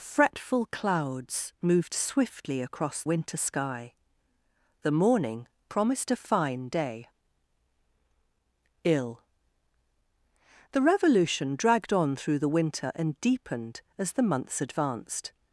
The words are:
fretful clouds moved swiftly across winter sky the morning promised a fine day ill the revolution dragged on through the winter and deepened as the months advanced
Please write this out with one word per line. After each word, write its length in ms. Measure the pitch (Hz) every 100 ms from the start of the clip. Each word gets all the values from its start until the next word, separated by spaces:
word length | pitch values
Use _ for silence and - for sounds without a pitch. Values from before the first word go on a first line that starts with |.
fretful 640 | - - 294 - - 254
clouds 880 | 226 - 208 175 139 131 123 - - _
moved 320 | 175 175 165
swiftly 640 | - - - 240 - - 135
across 440 | 123 - 151 -
winter 360 | 151 165 - 160
sky 560 | - 147 139 123 120 _ _ _ _ _ _ _ _ _
the 80 | 156
morning 560 | 151 202 247 123 113 123 _ _
promised 440 | 202 220 262 -
a 60 | 247
fine 520 | - 208 147 127 127
day 380 | 170 139 113 117 _ _ _ _ _ _ _ _ _ _ _ _ _ _ _ _ _
ill 380 | 175 151 120 117 _ _ _ _ _ _ _ _ _ _ _ _ _ - _
the 100 | 269
revolution 720 | 277 392 349 220 165 - 135
dragged 360 | 139 226 233 -
on 240 | 190 147
through 220 | 135 - 147
the 180 | 147
winter 360 | 165 160 - 135
and 240 | - 160 147
deepened 600 | 240 254 - 120 117 - _ -
as 140 | 190
the 100 | -
months 380 | 226 135 - -
advanced 720 | 135 - 147 120 - - - _ _